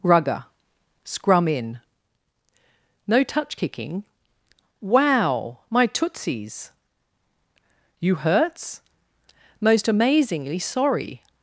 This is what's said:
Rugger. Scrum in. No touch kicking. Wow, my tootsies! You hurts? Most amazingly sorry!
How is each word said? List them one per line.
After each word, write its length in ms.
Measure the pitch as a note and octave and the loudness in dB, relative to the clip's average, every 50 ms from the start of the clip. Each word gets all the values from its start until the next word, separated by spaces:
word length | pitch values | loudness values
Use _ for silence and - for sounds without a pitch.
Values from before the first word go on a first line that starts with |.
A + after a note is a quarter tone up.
| - | 6
Rugger. 420 | F3 E3+ E3 C#3+ C#3 B2 A#2 - _ _ _ _ _ _ _ _ _ _ _ _ | 6 4 6 4 0 -4 -4 -8 _ _ _ _ _ _ _ _ _ _ _ _
Scrum 440 | - - - - G3 F#3+ F3 F3 | -12 -12 -4 2 4 4 4 4
in. 320 | D#3+ D3+ C3 A2+ A2+ A#2 A#2+ _ _ _ _ _ _ _ _ _ _ _ _ _ _ _ _ _ _ _ _ _ _ _ _ _ | 0 -2 -2 -4 -8 -10 -12 _ _ _ _ _ _ _ _ _ _ _ _ _ _ _ _ _ _ _ _ _ _ _ _ _
No 160 | G3 G#3+ B3+ C#4 | 0 2 2 2
touch 340 | - - D4+ D4 - - | 0 -2 -6 -6 -6 -6
kicking. 500 | - - - - - A2 C3+ D#3+ G3 G#3 _ _ _ _ _ _ _ _ _ _ _ _ _ _ _ | -6 -6 -6 -6 -8 -10 -8 -8 -10 -10 _ _ _ _ _ _ _ _ _ _ _ _ _ _ _
Wow, 800 | A3 F#3+ A3 B3+ C#4+ D4 C4+ B3 F#3 D3+ C3 A#2 A2 A2+ B2 _ _ _ | -2 2 2 4 4 4 2 2 2 0 0 -2 -4 -8 -14 _ _ _
my 160 | A3 A#3+ B3 | 0 0 0
tootsies! 840 | - - - D#4+ - - - - F3 C3 A2 G#2 G#2+ - - - - _ _ _ _ _ _ _ _ _ _ _ _ _ _ _ _ _ _ _ _ _ _ _ _ _ _ | 2 0 -4 -4 -4 -4 -6 -6 -6 -6 -6 -8 -12 -14 -16 -18 -20 _ _ _ _ _ _ _ _ _ _ _ _ _ _ _ _ _ _ _ _ _ _ _ _ _ _
You 180 | E3+ F#3 F#3 | 0 0 0
hurts? 640 | D3 C#3 D#3+ F3 A3 D#4 F4 - - - - - - _ _ _ _ _ _ _ _ _ _ _ _ _ _ _ _ | 0 0 2 2 2 2 0 -4 -12 -16 -16 -16 -18 _ _ _ _ _ _ _ _ _ _ _ _ _ _ _ _
Most 280 | G#3+ A3 A3 A3 - A#3 | 2 2 2 4 2 2
amazingly 720 | G#3+ G#3 A#3 B3+ C#4+ D#4 C#4+ - F3+ D3+ C#3 C#3 D#3+ F#3 | 2 2 2 4 4 2 2 2 -2 -6 -4 -6 -6 -6
sorry! 640 | - - - C4 C4 D4 F3+ D3 A2+ - B2 - _ _ _ _ | -6 -6 -2 -2 0 0 0 -2 -4 -8 -12 -16 _ _ _ _